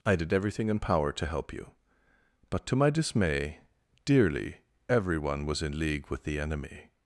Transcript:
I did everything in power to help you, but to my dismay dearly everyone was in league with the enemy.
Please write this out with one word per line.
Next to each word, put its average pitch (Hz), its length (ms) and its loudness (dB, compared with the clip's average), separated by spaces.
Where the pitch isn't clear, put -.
I 101 100 4
did 82 180 -2
everything 104 360 0
in 107 100 0
power 76 320 0
to - 140 -6
help 73 260 -6
you, - 200 -14
but - 180 -2
to - 80 0
my 143 140 6
dismay 82 720 0
dearly 80 520 4
everyone 78 560 0
was 73 160 -2
in 76 160 -4
league 76 320 -2
with 69 140 -6
the 73 160 -4
enemy. 76 520 -8